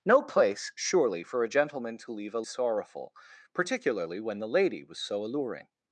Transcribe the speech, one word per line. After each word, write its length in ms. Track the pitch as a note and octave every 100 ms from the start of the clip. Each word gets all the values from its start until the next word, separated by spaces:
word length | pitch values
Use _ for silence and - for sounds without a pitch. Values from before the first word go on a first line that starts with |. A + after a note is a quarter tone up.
No 200 | F3+ C4
place, 480 | - F3 A2 G2+ -
surely, 460 | - - F#3 B2+ F2
for 220 | E2+ B2+
a 60 | A2+
gentleman 460 | C#3 D3 C#3 A#2 A2+
to 120 | -
leave 220 | A2 G#2
a 80 | A2+
sorrowful, 720 | A2+ - B2 G#2+ F2+ - C2+ - - - -
particularly 680 | - F3+ C4 C#3+ G#2 E2 F2+
when 180 | A2 G2+
the 100 | G#2+
lady 360 | D#3 F#3 F#2+
was 140 | C#2 D#2+
so 260 | - G#2
alluring. 440 | A2 C#3+ B2+ D2+ - _ _